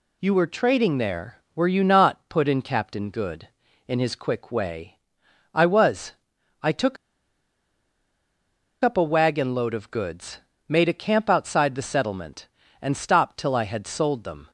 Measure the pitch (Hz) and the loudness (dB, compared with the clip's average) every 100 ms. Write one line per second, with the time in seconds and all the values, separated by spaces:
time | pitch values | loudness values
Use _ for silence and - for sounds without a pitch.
0 | _ _ 190 190 170 - 247 269 220 139 | _ _ 0 2 0 0 2 2 2 2
1 | 107 87 98 - _ - 175 185 190 190 | -2 -4 -8 -16 _ -2 0 2 4 6
2 | 170 - _ 170 143 135 - 120 107 104 | 6 2 _ 0 2 0 0 -2 -2 -6
3 | 104 113 95 80 - _ _ _ - 123 | -6 -4 -6 -6 -16 _ _ _ -6 -2
4 | 123 - - 117 - 117 92 82 82 _ | -2 -4 -6 -6 -4 -4 -4 -8 -14 _
5 | _ _ _ _ _ 160 175 208 180 95 | _ _ _ _ _ 0 2 4 2 0
6 | - _ _ _ _ _ 151 160 262 - | -14 _ _ _ _ _ -4 0 -2 -2
7 | _ _ _ _ _ _ _ _ _ _ | _ _ _ _ _ _ _ _ _ _
8 | _ _ _ _ _ _ _ _ 240 220 | _ _ _ _ _ _ _ _ 0 2
9 | 160 160 160 151 131 123 120 110 - 117 | 2 4 2 2 -2 -2 -2 -4 -6 -6
10 | 92 82 - - _ _ - 160 170 160 | -6 -8 -16 -20 _ _ -2 2 2 0
11 | - 214 214 175 - 165 147 131 - 143 | 0 0 2 0 2 0 0 -2 -2 -2
12 | 107 95 80 - - _ _ _ 135 143 | -2 -6 -10 -16 -20 _ _ _ -6 -6
13 | - 180 147 - 147 127 104 110 98 - | 2 2 2 -4 -2 -2 -2 -6 -8 -2
14 | 151 135 95 76 71 | -2 -2 -8 -14 -16